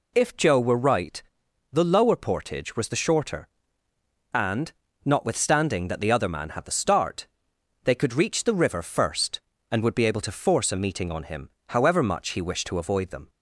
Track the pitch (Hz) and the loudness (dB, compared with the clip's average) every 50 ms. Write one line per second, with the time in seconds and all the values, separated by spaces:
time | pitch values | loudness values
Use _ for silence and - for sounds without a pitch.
0 | _ _ _ 240 247 - - - - 160 143 127 120 123 120 120 123 139 123 90 | _ _ _ 0 0 0 0 2 4 4 4 4 4 2 2 2 4 2 2 2
1 | 90 76 - - - _ _ _ _ _ _ _ _ _ - 156 175 170 175 202 | 0 -4 -10 -16 -16 _ _ _ _ _ _ _ _ _ 0 0 2 4 4 4
2 | 240 240 185 - - 110 92 78 - - - 71 76 - - - 107 - - - | 4 4 2 0 0 -2 -2 -2 -4 -8 -8 -8 -8 -6 -6 -6 -4 -4 -4 -2
3 | - - 160 156 139 - - - - _ _ _ _ _ _ _ _ _ _ _ | 0 2 0 0 0 -4 -10 -12 -12 _ _ _ _ _ _ _ _ _ _ _
4 | _ _ _ _ _ _ - 120 104 92 98 120 160 - _ _ _ _ _ _ | _ _ _ _ _ _ -2 -2 0 0 -2 -2 -4 -6 _ _ _ _ _ _
5 | _ 139 143 135 - 117 113 - - - 156 151 160 151 113 90 87 87 78 82 | _ 0 0 2 0 -4 -4 -4 0 2 2 2 2 0 0 -2 -4 -4 -4 -2
6 | 101 107 117 117 107 92 82 73 73 76 - - - - - - - - 202 185 | 2 2 2 2 0 -2 -4 -6 -8 -8 -10 -12 -10 -6 -6 -2 2 2 2 2
7 | 104 - - - - _ _ _ _ _ _ _ _ _ _ _ _ - 127 - | 2 -2 -6 -12 -16 _ _ _ _ _ _ _ _ _ _ _ _ 0 2 2
8 | - 127 113 135 196 - - - - 240 220 180 156 120 - 87 85 - - - | 0 0 2 0 0 0 0 -2 0 0 2 2 2 2 0 -4 -6 -4 0 0
9 | 113 73 - - - - - - _ _ _ _ _ _ 113 113 107 117 - - | 0 0 0 -4 -4 -4 -6 -12 _ _ _ _ _ _ -2 0 0 2 2 2
10 | 117 110 107 107 - 110 95 - - 196 180 135 104 - 101 95 101 98 87 - | 2 2 2 -2 -4 -6 -10 -2 0 2 2 2 2 -2 -2 -2 -2 -4 -2 -4
11 | 92 87 82 80 78 - 82 71 78 - _ _ _ - - 120 127 160 180 180 | -6 -4 -4 -6 -8 -8 -10 -12 -12 -14 _ _ _ -2 0 4 4 4 4 4
12 | 143 101 87 - - - - 98 87 87 87 - - - 85 85 82 - 101 95 | 2 0 -2 -4 -6 -6 -6 -4 -4 -4 -4 -6 -6 -4 -4 -4 -2 -2 -2 -2
13 | 95 - - 67 69 _ _ _ | -2 -4 -10 -14 -14 _ _ _